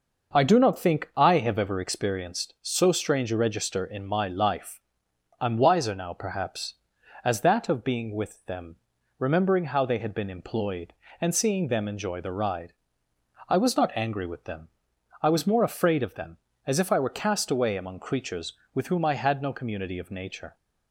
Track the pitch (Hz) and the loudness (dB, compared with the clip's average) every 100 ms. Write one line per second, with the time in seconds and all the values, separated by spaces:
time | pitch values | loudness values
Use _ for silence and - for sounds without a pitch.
0 | _ _ _ 147 139 226 254 180 185 151 | _ _ _ 2 6 8 6 4 2 0
1 | - - 147 175 117 107 101 95 92 - | -2 4 6 6 2 0 -2 -2 -4 -4
2 | 104 95 87 - - _ - - 185 170 | -2 -2 -6 -8 -10 _ -8 2 2 2
3 | - 139 117 113 117 104 - 95 92 104 | 0 0 0 2 2 0 -4 -4 -6 -8
4 | 98 104 98 90 104 85 - - _ _ | -4 -2 -2 2 0 0 -8 -20 _ _
5 | _ _ _ _ 123 113 139 180 117 95 | _ _ _ _ -2 4 4 4 0 -4
6 | 90 87 98 98 90 - - - _ _ | -8 -8 -6 -4 -6 -6 -12 -14 _ _
7 | _ - 123 117 165 220 - 139 131 120 | _ -4 -2 2 2 2 0 -2 -2 -4
8 | 113 104 101 - - 90 85 82 _ _ | -4 -4 -6 -8 -10 -10 -10 -20 _ _
9 | _ _ 131 165 190 185 156 143 127 117 | _ _ 2 2 4 2 2 0 0 0
10 | 113 104 98 92 - 113 104 90 85 _ | -2 -4 -6 -8 -6 -2 -2 -4 -10 _
11 | - - 170 170 226 190 156 117 104 104 | -20 -4 -2 0 0 0 0 0 -2 -4
12 | 98 87 92 92 104 87 85 _ _ _ | -6 -6 -6 -2 -2 -4 -10 _ _ _
13 | _ _ _ _ - 180 247 269 262 - | _ _ _ _ -2 2 2 2 0 0
14 | 113 104 87 85 - 80 80 _ _ _ | -4 -4 -6 -8 -10 -12 -14 _ _ _
15 | _ - 156 160 190 233 196 - 180 156 | _ -2 2 2 2 2 2 2 2 2
16 | 113 - 82 82 _ _ - 139 185 185 | -2 -6 -14 -14 _ _ -2 0 2 2
17 | 131 - 214 202 - 127 120 98 92 92 | 0 -2 -2 -2 0 0 2 0 -6 -12
18 | - 131 - 90 82 - _ - - 180 | -4 -4 -2 -8 -8 -14 _ -6 -2 0
19 | 160 131 135 135 139 - 123 104 92 90 | 0 2 0 0 -4 -4 -6 -4 -4 -6
20 | 85 92 95 - 82 _ _ _ _ | -8 -10 -10 -12 -16 _ _ _ _